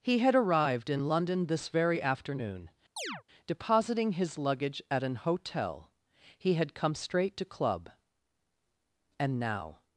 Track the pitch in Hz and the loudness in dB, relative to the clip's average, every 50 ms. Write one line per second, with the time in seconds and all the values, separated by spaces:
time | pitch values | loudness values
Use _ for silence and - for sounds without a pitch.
0 | _ 247 247 233 240 262 254 262 233 185 170 156 151 143 127 120 117 - 143 139 | _ 2 2 4 4 6 6 4 4 4 4 4 4 4 2 0 0 -2 -2 -2
1 | 139 147 156 165 180 175 185 185 180 151 165 156 - - - 165 165 170 170 165 | 0 2 2 2 2 0 0 0 0 0 0 -2 -2 -2 0 2 2 2 2 2
2 | - 135 135 - - - 139 135 117 104 95 92 87 82 _ _ _ _ _ - | 0 0 -2 -2 -4 -8 -6 -6 -6 -6 -6 -8 -12 -16 _ _ _ _ _ -10
3 | - 359 233 - - _ - - _ - 170 _ - - 226 220 220 226 233 226 | -10 -8 -10 -10 -14 _ -20 -18 _ -8 -8 _ 2 4 4 4 4 2 0 0
4 | 220 220 180 170 185 160 - 160 143 139 139 127 139 143 139 - - _ 143 131 | 0 0 0 0 -2 -2 -2 -2 0 0 0 0 -2 -4 -4 -8 -4 _ -2 0
5 | 131 131 131 117 - 165 170 190 _ - - 160 110 90 73 76 - _ _ _ | 0 -2 -4 -2 -2 -2 -2 -2 _ -6 -4 -4 -4 -4 -4 -10 -16 _ _ _
6 | _ _ _ _ - - - _ - 185 180 160 165 147 _ - - 156 156 - | _ _ _ _ -20 -20 -20 _ 0 0 2 2 0 -2 _ -2 -2 -2 -2 -2
7 | - - - 180 185 196 _ - 190 - - - 147 117 95 87 85 - - _ | -8 -2 0 0 0 0 _ -6 -10 -10 -4 -2 0 0 0 -2 -6 -16 -20 _
8 | _ _ _ _ _ _ _ _ _ _ _ _ _ _ _ _ _ _ _ _ | _ _ _ _ _ _ _ _ _ _ _ _ _ _ _ _ _ _ _ _
9 | _ _ _ - 143 135 131 120 120 113 107 98 80 78 78 _ _ _ _ | _ _ _ -2 -2 0 0 0 -2 -2 -2 -4 -6 -10 -16 _ _ _ _